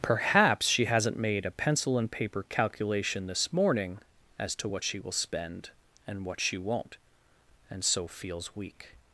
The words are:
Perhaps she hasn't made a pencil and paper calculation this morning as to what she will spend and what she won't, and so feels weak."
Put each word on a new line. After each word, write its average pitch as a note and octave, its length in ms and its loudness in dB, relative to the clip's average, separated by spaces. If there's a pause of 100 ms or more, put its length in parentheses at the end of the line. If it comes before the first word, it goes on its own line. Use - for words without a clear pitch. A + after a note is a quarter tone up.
Perhaps B2 640 4
she - 180 4
hasn't A2+ 320 2
made G#2 280 0
a F#2 60 -2
pencil C#3+ 460 2
and A2+ 140 0
paper G2+ 320 -4
calculation G#2 840 0
this - 260 -2
morning A2+ 460 2 (400)
as G#2 160 -4
to - 120 -6
what G2 200 -4
she - 160 -4
will F#2 140 -8
spend E2+ 600 -6 (360)
and G2 180 -6
what F2+ 160 -6
she - 160 -2
won't, G2+ 400 -4 (720)
and F#2 160 -8
so F2+ 220 2
feels E2+ 480 -8
weak." - 400 -10 (180)